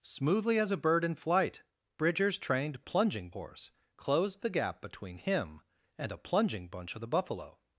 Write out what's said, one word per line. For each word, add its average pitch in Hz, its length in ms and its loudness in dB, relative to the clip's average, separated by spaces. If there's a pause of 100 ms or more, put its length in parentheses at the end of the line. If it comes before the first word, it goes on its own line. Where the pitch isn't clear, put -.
Smoothly 208 560 2
as 214 140 2
a 196 60 0
bird 165 260 4
in 170 100 0
flight, 170 480 0 (360)
Bridger's 180 420 2
trained 139 440 -2
plunging 127 500 2
horse - 420 -10 (260)
closed 175 440 0
the 233 80 -2
gap 123 320 -2
between 90 380 -12
him 95 420 -2 (380)
and 123 120 -4
a 92 80 -8
plunging 110 500 0
bunch 90 280 -10
of 107 60 -8
the 113 60 -8
buffalo. 107 520 -2 (180)